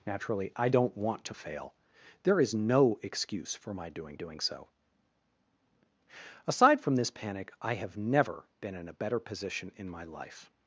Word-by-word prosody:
Naturally, 100 -1 -4
I 120 +1 +2
don't 125 -1 +4
want 110 0 -3
to - - -7
fail. - - -11 0.5
There 190 0 +5
is 115 -4 +4
no 115 +2 +4
excuse - - -4
for 105 - -11
my 85 -3 -9
doing 75 -2 -12
doing 75 +1 -12
so. - - -3 1.8
Aside 265 +3 +7
from 140 -3 +1
this 120 -1 +2
panic 100 -5 -9
I 115 +1 -2
have 105 -5 -9
never 130 +7 +1 0.2
been 105 -3 -8
in 85 -1 -11
a 80 - -14
better 75 - -2
position - - -7
in 95 -2 -11
my 85 -1 -12
life. 80 -2 -14
105 Hz, 170 wpm, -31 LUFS, 90-125 Hz, 1.8 s, Aside